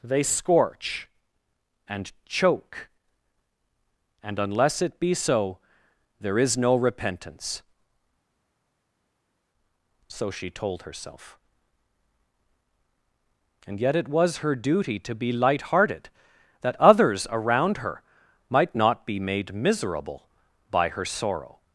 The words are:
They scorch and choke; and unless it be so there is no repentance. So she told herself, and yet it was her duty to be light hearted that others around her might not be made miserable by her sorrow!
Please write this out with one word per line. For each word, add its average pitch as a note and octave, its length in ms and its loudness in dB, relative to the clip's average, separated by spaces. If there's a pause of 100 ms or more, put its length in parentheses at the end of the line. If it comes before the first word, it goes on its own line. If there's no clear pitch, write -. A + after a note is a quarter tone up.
They C3+ 200 0
scorch - 840 0 (760)
and G2+ 240 -8 (140)
choke; - 640 0 (1300)
and G#2 160 -6
unless G#2 420 2
it F3 180 -4
be F3 140 0
so G#2+ 460 0 (600)
there G#2 200 0
is C3 180 2
no B2 180 4
repentance. G#2+ 880 -4 (2500)
So G#2+ 220 -6
she F#2 200 -10
told F#2+ 340 -8
herself, - 540 -16 (2250)
and G2+ 140 -10
yet C3+ 160 0
it D#3+ 120 -2
was D#3+ 300 0
her D3+ 180 -2
duty C3 440 -2
to A#2+ 140 -10
be A#2+ 180 -4
light C3+ 300 2
hearted E3 460 0 (540)
that - 180 -2
others E3 500 6
around A#2 480 0
her - 240 -8 (460)
might - 260 2
not A2+ 320 2
be G2 140 -4
made G2 340 -4
miserable F#2 760 -4 (420)
by E2+ 200 2
her F#2+ 140 -6
sorrow! E2+ 540 -6 (160)